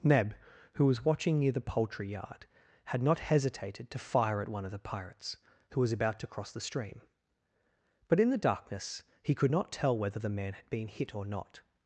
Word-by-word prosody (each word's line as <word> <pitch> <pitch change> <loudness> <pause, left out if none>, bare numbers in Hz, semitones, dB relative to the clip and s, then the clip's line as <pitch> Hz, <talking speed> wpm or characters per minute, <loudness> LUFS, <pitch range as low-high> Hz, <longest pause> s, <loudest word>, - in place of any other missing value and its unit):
Neb, 130 -9 +6 0.4
who 145 - +5
was 130 -3 +4
watching 155 0 +4
near 140 -1 +5
the 135 - -2
poultry 110 -3 -2
yard, 100 -1 -9 0.4
had 130 - -2
not 155 +5 +5
hesitated 120 -7 0
to 130 - -6
fire 110 -1 +2
at 105 - -4
one 100 -3 -5
of 95 - -8
the 100 - -7
pirates, 100 -2 -8 0.3
who - - 0
was 120 -2 +4
about 110 -2 +1
to - - -6
cross - - -9
the - - -8
stream; - - -5 1.1
but 165 - +6
in 230 +3 +7
the 265 - +3
darkness - - -1 0.2
he 150 - +2
could 140 0 +3
not 170 +7 +1
tell 130 -4 +2
whether 105 +1 -2
the 110 -1 -3
man 100 -1 -3
had - - -18
been 110 -1 -3
hit 105 +1 -6
or 100 -1 -5
not. 100 -3 -8
115 Hz, 210 wpm, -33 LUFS, 100-140 Hz, 1.1 s, in